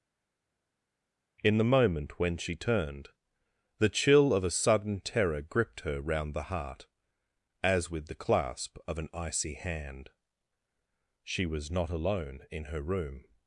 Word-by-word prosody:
In 105 0 +5
the 110 - +5
moment 115 - +3
when 90 -1 +1
she 85 +1 -5
turned, 75 -9 -2 0.7
the 110 - +5
chill 140 +7 +7
of 95 - +2
a 90 - 0
sudden 105 +2 +3
terror 80 -4 0
gripped 110 +10 -2
her 70 -1 -4
round 75 0 -3
the 95 - -7
heart, 70 -8 -7 0.8
as 90 -2 +3
with 80 -2 -7
the - - -12
clasp - - -1
of 85 -1 -5
an 80 -2 -6
icy 80 -2 -2
hand. 70 -6 -8 1.1
She 95 - -2
was 75 -1 -6
not 90 -1 -2
alone 80 -5 -3
in 80 -1 -8
her 75 -1 -7
room! 75 -6 -5
85 Hz, 145 wpm, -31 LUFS, 75-95 Hz, 1.1 s, chill